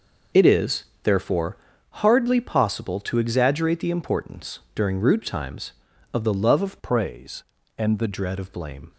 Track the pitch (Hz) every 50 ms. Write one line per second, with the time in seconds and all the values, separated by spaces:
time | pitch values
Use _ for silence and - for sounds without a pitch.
0 | _ _ _ _ _ _ _ 185 196 147 104 85 95 120 - - - _ _ _
1 | _ 107 101 95 - - 98 85 82 85 104 _ _ _ _ _ _ _ - -
2 | - 208 233 262 240 240 254 247 247 - - 147 113 101 - - - - 90 104
3 | - - - 117 113 117 113 127 123 135 147 151 165 160 165 165 - 170 170 175
4 | - - 104 85 - - 92 92 - - - - _ _ _ - 104 95 95 95
5 | 101 131 196 220 - - - 80 69 64 78 - - - _ _ _ _ _ _
6 | _ _ - 117 107 110 101 98 101 113 135 160 202 196 - _ - - 127 117
7 | 98 73 60 62 65 - - - _ _ _ _ _ _ _ - 110 107 107 101
8 | 117 104 98 - 95 90 95 92 95 - - 90 80 73 67 69 73 76 _